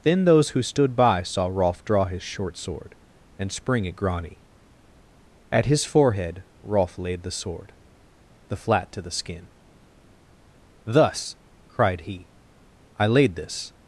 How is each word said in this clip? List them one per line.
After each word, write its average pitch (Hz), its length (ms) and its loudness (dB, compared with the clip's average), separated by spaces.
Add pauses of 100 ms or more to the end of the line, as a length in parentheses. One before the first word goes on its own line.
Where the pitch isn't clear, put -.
Then 180 220 2
those 160 240 6
who 127 140 -2
stood 131 340 0
by 113 280 4
saw 92 240 -2
Rolf 92 360 0
draw 101 220 2
his 90 180 -6
short - 340 -8
sword - 380 -12 (420)
and 95 140 -6
spring 117 360 -2
at 87 80 -8
Grani. 87 480 -6 (1080)
At 117 140 2
his 143 200 0
forehead 98 600 2 (180)
Rolf 98 340 0
laid 90 260 -6
the 92 80 -8
sword, 87 420 -10 (760)
the 104 80 -6
flat 101 360 -2
to 104 80 -10
the 85 100 -12
skin. - 380 -12 (1400)
"Thus," 117 500 2 (320)
cried 95 340 0
he, 95 300 -14 (680)
"I 107 100 2
laid 117 280 4
this - 380 -12 (140)